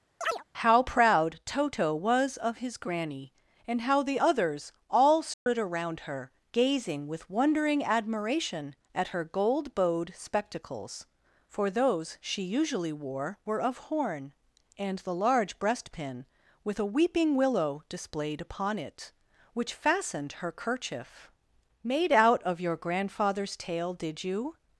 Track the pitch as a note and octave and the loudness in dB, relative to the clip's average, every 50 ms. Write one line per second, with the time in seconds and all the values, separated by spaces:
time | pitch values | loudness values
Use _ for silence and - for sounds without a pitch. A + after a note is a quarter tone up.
0 | _ _ _ _ - E5 B4+ F#4 - _ _ - - A3+ A3+ A#3+ B3+ - - B3+ | _ _ _ _ -4 -4 -4 -4 -8 _ _ 0 4 6 6 6 6 4 4 6
1 | A#3 A3+ G3+ D#3+ D#3+ E3 D#3+ D#3+ _ - - C#4 D4 C#4+ - - F3+ D#3 D#3 D#3 | 6 8 8 6 4 2 -2 -8 _ -6 -2 -2 -2 -2 0 0 0 0 0 0
2 | F3 A3 B3 B3+ C4+ C4+ C4+ - - A#3 A3+ - A#3+ B3+ A3 - - G3+ F3 E3+ | 2 2 2 2 2 0 -4 -4 -4 -4 -4 -4 -8 -8 -8 -8 -6 -4 -4 -2
3 | E3 D#3 C#3+ C3+ C3+ C3 _ _ _ _ _ _ _ - A#3+ A#3+ A#3 B3+ C#4 C#4+ | -4 -4 -6 -10 -12 -16 _ _ _ _ _ _ _ -4 -4 -4 0 2 2 2
4 | C4+ C4+ C#4 A#3+ C4+ D#4+ C#4+ B3 F#3 D#3+ D3 D3 - - _ _ _ _ G3 A3+ | 2 0 0 4 4 4 4 4 2 0 -2 -4 -10 -16 _ _ _ _ 4 6
5 | C4+ D4 D#4 D#4+ D4+ - - _ _ B3 A#3+ A#3 A3 F3+ E3+ E3+ E3+ E3+ E3 - | 8 8 6 4 2 -4 -12 _ _ -2 0 0 -2 -2 -2 -4 -2 -4 -6 -6
6 | - - C#3+ C3+ B2+ - _ _ _ _ - A#3 B3 C4+ C#4 C4+ A3 F#3 D#3 C#3+ | -8 -8 -8 -8 -8 -10 _ _ _ _ 2 2 4 4 2 0 0 -2 -4 -4
7 | C#3+ D3 D#3+ E3 - - F#3 A3 C4+ D4+ D4+ D4+ D4+ D4+ D4 D4 - - G#3+ A#3 | -4 -6 -8 -8 -8 -4 0 2 4 4 4 4 2 2 2 2 2 2 0 0
8 | G#3+ A3 A3 G#3+ G#3 G#3+ C#4 E4 - - - D#3+ D3 C#3 D3 _ _ _ _ - | 0 -2 -4 -2 -2 -2 -2 -2 -2 -4 -6 -6 -8 -10 -12 _ _ _ _ -4
9 | F3+ - - F3 D#3+ D#3+ - F#3+ G3+ A3 B3+ D#4 D4 C4+ _ G#3 F#3 F3 E3+ E3+ | -4 -2 -2 -6 -6 -2 -2 0 2 2 2 0 -2 -4 _ 2 2 2 2 0
10 | F3 F3+ - - - - - - - _ - E3 - - C3+ A2 F#2+ A2+ - - | -4 -6 -10 -16 -10 -2 -2 -2 -2 _ -12 -12 -10 -8 -10 -10 -8 -10 -12 -16
11 | - _ _ _ _ _ _ _ _ _ - - G3+ G3 F#3 A#3 C4 C4+ G3+ E3 | -16 _ _ _ _ _ _ _ _ _ -4 -2 -2 0 2 2 2 2 2 0
12 | D#3+ - - _ - - - - F#3+ F3+ G3+ C#4 D#4+ D4+ C#4 F#3+ E3+ D#3+ D3+ D3+ | -4 -8 -12 _ -8 -8 -6 -4 -4 -2 0 0 0 0 0 -2 -2 -4 -4 -6
13 | D3 C3 C3 C3+ C#3 E3 G3+ _ _ G#3+ G#3+ E3+ D#3+ B3 B3 - - - D#4 D#4 | -6 -6 -4 -4 -4 -6 -6 _ _ -4 -2 0 0 -2 -2 -6 -8 -4 -2 -2
14 | C#4 G#3+ E3 C#3+ C3+ C#3 _ _ _ _ _ _ _ _ _ - G3+ G3 F#3+ F#3 | 0 -2 -2 -6 -8 -12 _ _ _ _ _ _ _ _ _ -6 -4 -4 -4 -4
15 | - F#3+ F3 F3 G3 A#3+ C4 B3+ G#3 - - _ G3 G#3 A#3+ - - - - - | -4 -4 -4 0 2 2 4 2 2 0 -4 _ -2 -2 -2 -2 -6 -14 -12 -10
16 | D3 C3+ B2+ B2 C3 _ _ _ _ _ _ _ _ G#3 G3+ - G#3 G3+ G3+ C#4+ | -8 -8 -8 -10 -14 _ _ _ _ _ _ _ _ -6 -4 -2 -4 0 2 2
17 | E4+ E4+ - E4+ E4 D#4 C#4+ C4 C4 C4+ B3 F#3+ D#3+ D3 C#3 D3+ - _ - F3 | 2 4 4 2 2 4 4 4 4 4 2 2 0 0 -2 -6 -10 _ -10 -10
18 | - - - D3+ D3+ D3+ D3+ C#3+ E3 _ - - G3 G3+ G#3+ G3 C#3+ A2 _ - | -10 -8 -6 -4 -4 -4 -4 -6 -8 _ -6 -4 -2 -2 -2 -4 -6 -10 _ -14
19 | - - _ _ _ _ _ _ - _ _ A#3 A#3 - - - - D4 E4 G4+ | -18 -18 _ _ _ _ _ _ -20 _ _ -6 -4 -4 -6 -2 0 2 2 2
20 | F#4+ - - D#3 C#3+ C#3+ - - F#3 E3+ - - - F3 D#3+ - - - D3+ A#2+ | -2 -4 -6 -6 -6 -8 -8 -8 -8 -8 -8 -6 -4 -4 -4 -4 -6 -8 -8 -8
21 | B2 - - - - - _ _ _ _ _ _ _ _ _ _ - A#3 B3+ D4+ | -10 -12 -18 -20 -20 -20 _ _ _ _ _ _ _ _ _ _ -4 -2 0 0
22 | F4 E4+ C#4+ A3 A3 A#3 A#3 - - F3+ F3+ E3 F3+ F3 E3 D#3+ - E3+ F3 F#3+ | 2 6 6 8 8 8 6 4 2 -2 -2 0 -2 -2 -2 -2 -2 -2 -2 0
23 | G3 G3 - - G#3+ G3+ G3 G3+ G3+ G3 - - - - E3+ E3+ E3+ F3+ F3+ F3 | -2 -4 -2 0 0 0 2 -2 -6 -6 -8 -10 -8 -6 -4 -4 -4 -4 -6 -6
24 | - D#3 D#3 D3+ - F#3 F#3 G#3 B3 D#4 E4 _ _ _ _ | -6 -6 -6 -6 -6 -4 -4 -4 -4 -6 -10 _ _ _ _